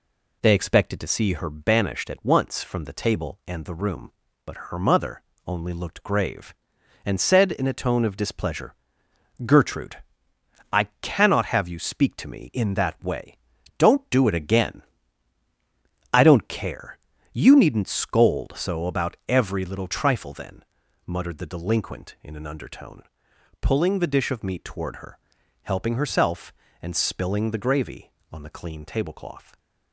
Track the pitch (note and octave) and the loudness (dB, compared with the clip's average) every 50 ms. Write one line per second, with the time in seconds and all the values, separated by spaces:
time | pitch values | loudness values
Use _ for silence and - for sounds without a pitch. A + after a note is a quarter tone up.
0 | _ _ _ _ _ _ _ _ - A2 G#2 G2 - - - G#2+ F#2+ _ - F2 | _ _ _ _ _ _ _ _ 4 4 4 4 2 2 2 2 2 _ -6 -8
1 | - - - - A2 G2 E2+ D#2 F2+ D#2 D2+ D#2 D2+ A2+ A2 A#2 G#2+ D2+ A#1 - | -4 -6 -2 0 0 -2 0 -2 -4 -8 -8 -4 0 0 2 2 0 -2 -4 -8
2 | - - D2 - - A2+ D#3 D3+ - - - - - - - E2+ D2+ C#2 - - | -8 -10 -10 -6 0 2 2 2 2 -2 -10 -12 -10 -8 -8 -8 -8 -8 -10 -4
3 | - A#2 A2+ E2+ D2+ C#2+ - _ _ - F2+ E2 D#2 F#2 E2+ D#2+ G2 G2+ E2 B1 | -2 -2 0 0 -4 -8 -10 _ _ -8 -8 -8 -8 -8 -6 -4 -4 -4 -4 -6
4 | A1+ - _ _ _ _ _ _ _ - - - - - F2 F2+ F#2 A#2+ E3+ D#3+ | -10 -18 _ _ _ _ _ _ _ -14 -14 -12 -12 -10 -6 -2 2 2 2 2
5 | E2+ A#1+ A#1+ - _ _ _ _ _ - F#2 E2+ E2 F2+ F2 E2+ F2 E2+ _ - | 0 -4 -10 -12 _ _ _ _ _ -6 -6 -4 -4 -6 -6 -6 -8 -8 _ -14
6 | _ - G2+ G#2 F#2+ C2+ G#1+ - - - - _ _ _ _ _ _ _ _ _ | _ -2 0 0 0 -2 -4 -10 -16 -20 -20 _ _ _ _ _ _ _ _ _
7 | _ G2+ G2 F#2 - - F#3+ F#3 G3 F#3+ - - C3 C3+ B2+ - - B2+ B2 A#2+ | _ -2 -2 -2 2 4 6 4 4 4 0 -4 -4 -4 -4 -2 -2 0 2 2
8 | A#2 A2 F#2+ - G#2 - - - - F2 D#2 - C2 A1+ _ _ _ _ _ _ | 0 0 0 -2 -4 -4 -4 -6 -6 -6 -6 -6 -10 -14 _ _ _ _ _ _
9 | _ _ _ _ _ _ _ - B2+ G#2+ C#3 C3+ B2+ - - - C2 - - - | _ _ _ _ _ _ _ -12 0 6 6 6 6 4 -4 -8 -10 -10 -14 -20
10 | - _ _ _ _ _ _ _ _ _ _ _ _ _ - G#2 - - _ _ | -20 _ _ _ _ _ _ _ _ _ _ _ _ _ 0 0 0 0 _ _
11 | - - - - G3+ G#3 E3 B2 G#2+ - - G#2+ F#2 F2 F2 E2 - - - _ | -10 -8 0 2 2 4 4 2 0 0 0 0 0 -2 -6 -8 -8 -10 0 _
12 | C#3+ C3 _ - - D2+ A#1 G#1+ A#1 B1 - B2+ A#2 G2+ G2 G2+ F#2 E2 - _ | 0 0 _ -8 -12 -12 -12 -12 -14 -8 -4 -2 -2 0 0 0 -2 -2 -4 _
13 | - F2+ E2+ B1+ - - - _ _ _ _ _ _ - _ _ - G3+ C4+ C#4 | -6 -6 -6 -6 -8 -14 -20 _ _ _ _ _ _ -20 _ _ 6 6 6 4
14 | _ _ - C3 C3+ A2+ E2+ E2 D2+ D2+ A2 A#2 G2+ B1+ - G#1 _ _ _ _ | _ _ 2 4 4 4 2 0 0 2 2 2 2 0 -6 -14 _ _ _ _
15 | _ _ _ _ _ _ _ _ _ _ _ _ _ _ _ _ _ _ _ _ | _ _ _ _ _ _ _ _ _ _ _ _ _ _ _ _ _ _ _ _
16 | _ _ - B2 C3+ D#3 C#3+ A2 - _ - - - F2+ C#2 - - - - _ | _ _ 4 8 10 10 10 8 6 _ -10 -8 -8 -8 -8 -10 -14 -18 -20 _
17 | _ _ _ _ _ _ _ A2+ D3+ B3 C#4+ D4 G#3 D3 A2+ A2 F#2+ - - - | _ _ _ _ _ _ _ 4 8 8 10 10 8 6 4 0 -2 -2 -4 -6
18 | - - - A2+ A#2+ G2+ D2+ C#2 A#1 - - - - - E2+ E2 E2+ F2+ E2 F#2+ | -6 0 4 4 4 6 4 0 -6 -8 -12 -8 -6 -6 -4 -2 -4 -4 -2 -2
19 | E2+ - - _ _ - B2 C3 A2+ F#2 F#2+ F#2+ F#2 F2 F#2+ F#2 F#2+ F2+ - - | -4 -4 -6 _ _ 0 2 2 2 2 -2 -4 -4 -4 -6 -8 -6 -6 -6 -2
20 | - C#3 C3 - - C#2+ C#2+ - C#2+ - - - _ _ _ _ _ _ _ _ | 0 0 0 0 -6 -12 -12 -12 -14 -14 -16 -20 _ _ _ _ _ _ _ _
21 | _ - F2 F2+ E2+ F2 D#2+ D2 F2+ D2+ - E2+ E2 F#2+ A2+ A2+ - - - A#1 | _ -6 -4 -4 -4 -4 -6 -8 -10 -10 -8 -6 -2 0 0 0 -2 -4 -12 -14
22 | - - - _ - - D#2 D2+ D#2 D2+ D2+ - - B1 - - C2+ G#1+ G1+ - | -14 -20 -20 _ -16 -14 -12 -10 -10 -10 -10 -12 -12 -14 -14 -16 -16 -16 -18 -20
23 | _ _ _ _ _ _ _ _ _ _ _ _ - - C3+ C#3+ E3 F#3 G3+ F#3+ | _ _ _ _ _ _ _ _ _ _ _ _ 0 2 2 2 2 0 0 0
24 | E3+ D3 C3+ C3+ B2+ - C3+ A#2 - F#2+ F#2 - _ - - E2+ D#2+ C#2 - - | -2 0 0 0 0 0 -4 -4 -4 -6 -6 -6 _ -12 -8 -6 -6 -6 -6 -10
25 | - - - _ _ _ _ _ _ _ _ _ _ - G2 F#2+ - A#2 A#2 A#2+ | -14 -16 -18 _ _ _ _ _ _ _ _ _ _ -4 -4 -2 0 -2 -2 -2
26 | D3 C#3 - F#3 C#3 F2 F2 - - - _ _ _ _ _ _ - F2 F2 - | -2 -2 2 2 2 2 0 -4 -10 -20 _ _ _ _ _ _ -10 -6 -4 -4
27 | - - - - F2+ F2+ G2+ G#2 A2 A2 G#2 G#2 F#2+ B2 C3+ C#3+ G#2+ D#2 B1+ A#1 | -4 -4 -4 -4 -4 -2 0 -2 -2 -2 -4 -2 -2 0 0 0 -2 -4 -8 -14
28 | - _ _ _ _ _ - D#2+ D2 D2+ - - - E2+ D#2+ D#2 D2+ - - A2 | -16 _ _ _ _ _ -14 -12 -12 -12 -12 -10 -8 -8 -8 -8 -12 -6 -4 -4
29 | G2 D#2+ D2+ - - A1 - - - - _ _ _ _ _ _ _ _ | -4 -4 -8 -12 -14 -14 -14 -16 -20 -20 _ _ _ _ _ _ _ _